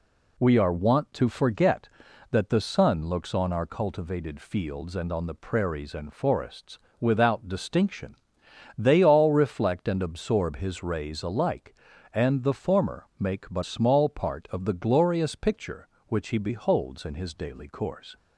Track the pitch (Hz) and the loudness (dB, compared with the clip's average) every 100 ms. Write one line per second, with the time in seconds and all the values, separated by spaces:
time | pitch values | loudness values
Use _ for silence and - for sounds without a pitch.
0 | _ _ _ _ 123 120 92 87 104 135 | _ _ _ _ 4 6 4 2 2 2
1 | - - 123 - 131 104 175 - - _ | 0 -2 -2 2 -2 2 2 2 -8 _
2 | - - - 113 95 113 - - 185 85 | -20 -20 -2 -2 2 0 0 2 2 2
3 | 80 90 - 98 92 85 82 - 104 - | -2 -4 -2 -2 0 -2 -4 -4 -6 -4
4 | 85 90 80 73 - 107 78 71 82 92 | -6 -6 -6 -12 -6 -4 -4 -6 -6 -6
5 | 85 82 85 78 - 113 95 76 71 85 | -4 -4 -4 -8 -4 -2 -2 -4 -8 -10
6 | 76 - 139 104 64 - _ - _ _ | -12 -4 -2 -2 -4 -14 _ -20 _ _
7 | 117 110 117 107 90 92 - 170 196 - | 0 4 4 2 -6 -10 -2 0 0 -2
8 | - - _ _ _ - - - 110 165 | -16 -18 _ _ _ -20 -16 0 4 6
9 | 175 151 156 147 143 - 98 90 - 95 | 8 6 6 4 2 0 -2 0 -2 -2
10 | 90 82 - 110 85 76 95 90 87 82 | -2 -6 0 0 0 -4 -6 -6 -6 -4
11 | 76 78 87 95 170 76 - _ _ - | -6 -6 -4 -2 -2 -4 -12 _ _ -20
12 | _ 107 123 139 127 135 - 196 151 64 | _ 0 2 2 0 -2 2 2 2 -6
13 | _ _ 98 95 - 90 87 - 117 139 | _ _ -4 -4 -6 -6 -6 0 4 4
14 | 147 - 85 69 - 92 95 90 110 135 | 2 -2 -4 -6 -8 -6 -4 -2 0 2
15 | 175 170 156 - 214 208 - - - _ | 2 0 -4 -2 -4 -2 -10 -14 -16 _
16 | _ 110 - 113 101 110 - 165 67 65 | _ -4 -2 -4 -4 -4 0 0 0 -10
17 | 80 76 90 - 90 - 76 - 101 76 | -10 -8 -8 -8 -10 -10 -16 -6 -6 -6
18 | - - _ | -20 -20 _